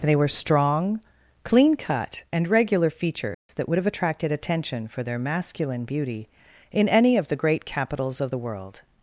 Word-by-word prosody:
They 150 -1 +4
were 145 0 +3
strong, 150 +8 +3 0.4
clean 275 +7 +6
cut, - - -5
and 170 0 0
regular 210 -5 +3
features 165 +1 -6
that - - -5
would 170 - +1
have 185 +2 0
attracted 165 -5 -1
attention 150 -6 -3
for 125 +3 -7
their 120 0 -5
masculine 140 -3 -3
beauty 125 -5 -5 0.4
in 210 -1 +3
any 235 +3 +6
of 185 -8 0
the 150 - -1
great 155 +2 0
capitals 135 -1 -4
of 140 -2 -3
the 130 - -4
world. 100 -5 -10
150 Hz, 175 wpm, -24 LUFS, 130-180 Hz, 0.4 s, clean